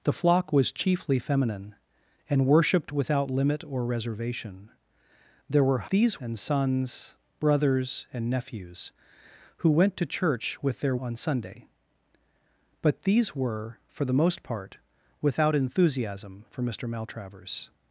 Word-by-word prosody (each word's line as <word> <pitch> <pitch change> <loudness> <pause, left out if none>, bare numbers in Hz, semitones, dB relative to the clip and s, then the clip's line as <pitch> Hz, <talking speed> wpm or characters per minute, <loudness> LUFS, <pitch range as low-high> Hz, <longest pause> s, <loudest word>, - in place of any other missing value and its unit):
The 145 - +2
flock 175 +1 +3
was 140 -4 +4
chiefly 175 -8 +1
feminine, 115 -7 -2 0.5
and 135 -2 +3
worshipped 160 +2 +5
without 140 -1 0
limit 140 +4 +1
or 130 -6 -4
reservation. 115 -4 -5 0.8
There 145 0 +4
were 130 -2 0
these 205 - +3
and 115 -3 -6
sons, 130 -1 -1 0.2
brothers 140 -4 +2
and 120 -1 -3
nephews, 110 -8 -5 0.7
who 165 - +4
went 185 +5 +4
to 175 - -1
church 145 -9 -1
with 135 -2 -1
their 135 -3 +1
on 120 -2 -5
Sunday; 130 -2 -4 1.1
but 150 -2 +1
these 210 -2 +3
were 115 -3 -4
for 145 - -2
the 130 0 +1
most 170 +3 +2
part 105 -6 -8 0.4
without 150 +2 +2
enthusiasm 120 - 0
for 125 - -7
Mister 120 0 -4
Maltravers. 110 -4 -7
130 Hz, 130 wpm, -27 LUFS, 115-150 Hz, 1.1 s, worshipped